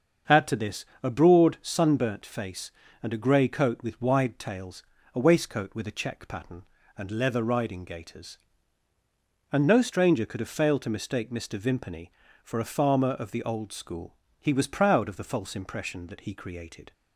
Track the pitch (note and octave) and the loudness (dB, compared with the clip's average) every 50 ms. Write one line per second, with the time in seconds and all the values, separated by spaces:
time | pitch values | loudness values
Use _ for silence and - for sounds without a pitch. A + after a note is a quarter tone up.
0 | _ _ _ _ _ - D3+ D#3 D3+ - C#3+ G#2+ A2 G#2 - - - _ _ _ | _ _ _ _ _ 6 6 6 6 2 -4 -2 -2 -6 -6 -10 -14 _ _ _
1 | - - A#2 A2+ D#3 F3 F3+ E3+ E3+ D#3+ C3+ - _ - - - E3 D#3 D3 A#2 | -6 -4 2 6 8 8 10 10 8 6 4 0 _ -6 0 2 4 4 4 2
2 | B2+ A2 G2+ - - - - - G#2 F#2+ F#2 - - - _ _ _ - _ _ | 2 -2 -4 -8 -14 -12 -10 -10 -10 -8 -10 -12 -16 -16 _ _ _ -20 _ _
3 | - A2 A2+ A2 A2 B2+ C#3 C#3 C3 B2 - - D3 B2 A#2 - - A2+ - _ | -8 -6 -6 -2 2 4 6 6 4 2 2 0 0 0 0 -2 -6 -8 -6 _
4 | A2+ B2+ C3 C3+ C3 A#2+ G#2+ _ - A#2 G2+ F#2 F#2+ F#2 - - _ _ _ _ | 0 2 2 2 2 0 -4 _ -10 -10 -10 -10 -10 -12 -14 -18 _ _ _ _
5 | _ _ _ B2 A#2+ D#3+ E3+ E3 - - - A2 G2 - _ A2+ G2+ G#2+ - - | _ _ _ 4 6 6 6 6 2 -4 -6 -6 -6 -6 _ -8 -8 -8 -8 -8
6 | - C3+ - _ - _ - F2 D#2+ - F2 E2+ - _ _ _ _ _ _ - | -8 -8 -10 _ -14 _ -12 -12 -12 -14 -18 -18 -18 _ _ _ _ _ _ -12
7 | G2 F#2+ G#2+ A2+ B2+ C3+ A2+ B2 A2+ A2+ A#2+ A#2+ A#2 G#2+ - F2+ F#2 - F2 E2+ | -10 -8 -4 -2 -2 0 0 0 0 0 0 -2 -2 -4 -8 -12 -12 -12 -12 -14
8 | E2+ - - D#2 F2 - - _ _ _ _ _ _ _ _ _ _ _ _ _ | -14 -16 -20 -18 -18 -18 -20 _ _ _ _ _ _ _ _ _ _ _ _ _
9 | _ _ _ _ _ _ _ _ _ _ - C#3+ D3 D3 G#3+ B3+ B3 - - F#3 | _ _ _ _ _ _ _ _ _ _ 0 2 4 6 6 4 4 2 0 2
10 | F3+ F3+ D#3+ A#2 G#2+ - - A2+ A2+ - - - D#3 D3+ D3 B2+ - A#2+ G#2+ G2+ | 4 4 4 2 0 -6 -6 -8 -8 -8 -2 0 0 2 0 0 -2 -4 -6 -6
11 | - - - B2 A2 A#2+ A#2+ A#2 - - - G#2 G2 C3 C3 B2+ - - E2+ D#2+ | -6 -4 -4 -6 -4 -6 -8 -8 -8 -8 -10 -4 -2 -2 -2 -2 -6 -10 -12 -12
12 | E2+ - _ _ _ _ _ _ _ - - A#2 A#2 - - - D3 C#3+ C3+ C3+ | -14 -18 _ _ _ _ _ _ _ -8 -6 -6 -6 -4 -2 0 2 2 4 2
13 | C3 B2+ C3+ - A#2+ G#2 - A#2+ - - A2+ A2 A2 G2+ - - - - F2+ E2+ | 2 0 -2 -4 -8 -6 -6 -6 -4 -4 -6 -6 -8 -10 -12 -16 -12 -10 -10 -10
14 | F2 - _ _ _ _ _ _ _ D3+ C#3 B2+ C3 - - - G3+ G3+ F#3 B2+ | -10 -14 _ _ _ _ _ _ _ 0 0 0 -2 -2 0 0 4 4 4 2
15 | G2+ G#2 G2 - G2+ - - A2 G2 - - G2 F#2 - - G#2+ - - - F2+ | 2 -2 -8 -12 -10 -6 -6 -6 -6 -8 -10 -10 -10 -8 -10 -10 -10 -10 -10 -10
16 | F2 E2+ G2 - - G#2+ G2 - - G2 F2 F2 E2+ E2+ - - - - _ _ | -12 -12 -16 -12 -10 -12 -12 -10 -12 -12 -12 -12 -14 -14 -16 -20 -20 -20 _ _
17 | _ _ _ | _ _ _